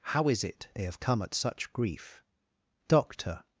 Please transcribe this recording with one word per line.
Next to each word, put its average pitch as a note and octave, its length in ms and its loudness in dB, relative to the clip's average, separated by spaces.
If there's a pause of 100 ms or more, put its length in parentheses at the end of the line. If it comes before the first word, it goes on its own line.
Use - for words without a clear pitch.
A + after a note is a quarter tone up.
"How D3+ 260 0
is B2 160 2
it - 320 -8
they G#2 80 -4
have F2+ 160 -6
come A#2+ 220 0
at F#2 120 -6
such - 400 -4
grief, - 500 -6 (640)
Doctor?" - 560 2 (160)